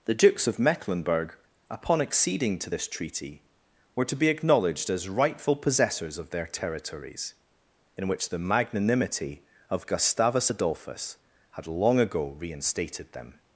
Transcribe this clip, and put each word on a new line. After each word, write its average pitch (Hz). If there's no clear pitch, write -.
The 113
Dukes -
of 113
Mecklenburg, 87
upon 156
acceding 135
to -
this 85
treaty, 73
were 127
to 143
be 156
acknowledged 139
as 95
rightful 143
possessors 113
of 80
their 85
territories, 76
in 95
which -
the 87
magnanimity 101
of 92
Gustavus 120
Adolphus -
had -
long 98
ago 80
reinstated 80
them. 64